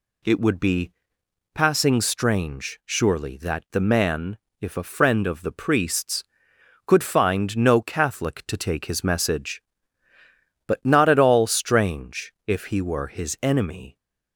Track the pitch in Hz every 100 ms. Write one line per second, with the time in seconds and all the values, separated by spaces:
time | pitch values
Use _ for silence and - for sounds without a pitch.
0 | _ _ - 113 110 92 98 90 87 _
1 | _ _ _ _ _ - 156 147 147 123
2 | - - 120 101 80 69 - - - -
3 | 113 85 71 67 85 82 _ 98 95 117
4 | 95 78 85 107 _ _ 95 - 90 -
5 | 143 113 92 80 85 - - 139 85 -
6 | - - - _ _ _ _ _ - 185
7 | - - 95 95 101 113 120 117 - 160
8 | 147 - 82 - - 101 - 78 - 85
9 | 92 85 - 76 69 - _ _ _ _
10 | _ _ _ _ _ _ - - 127 147
11 | 156 143 131 120 110 - - 120 98 73
12 | 64 - - _ - 95 - 101 90 78
13 | 69 - 82 - 135 139 90 - 76 _
14 | _ _ _